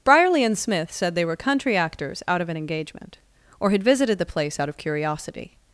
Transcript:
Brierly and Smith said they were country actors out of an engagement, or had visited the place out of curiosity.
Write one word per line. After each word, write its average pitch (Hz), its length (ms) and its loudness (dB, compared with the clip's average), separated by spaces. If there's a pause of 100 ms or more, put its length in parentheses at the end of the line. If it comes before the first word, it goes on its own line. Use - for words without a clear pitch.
Brierly 320 400 6
and 220 140 2
Smith 170 340 -2
said 175 220 -2
they 170 120 0
were 165 100 -2
country 269 420 0
actors 160 500 -4
out 180 140 0
of 170 80 -4
an 165 80 -6
engagement, 156 640 -8 (420)
or 196 100 2
had 202 140 2
visited 247 340 4
the 175 80 -2
place 147 320 -4
out 143 100 -2
of 147 100 -10
curiosity. 151 760 -6 (220)